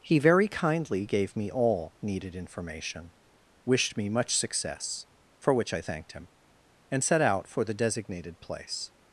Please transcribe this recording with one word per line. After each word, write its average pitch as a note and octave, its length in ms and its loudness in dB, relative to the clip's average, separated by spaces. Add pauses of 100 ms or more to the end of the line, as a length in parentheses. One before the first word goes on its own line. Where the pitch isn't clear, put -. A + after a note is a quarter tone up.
He E3 140 4
very E3+ 300 6
kindly D#3 580 0
gave G2+ 300 0
me G#2 160 -2
all G#2+ 500 2
needed F#2+ 340 -4
information, E2 760 -10 (520)
wished B2+ 300 2
me G#2 140 -2
much A#2+ 260 0
success, - 720 -4 (340)
for C#3+ 140 4
which A#2 200 0
I E2 80 -2
thanked - 320 -8
him, D2+ 140 -14 (640)
and C3+ 140 0
set D#3+ 200 4
out G2 280 2
for A#2+ 160 0
the G#2+ 80 -4
designated G2+ 640 -4
place. - 540 -10 (200)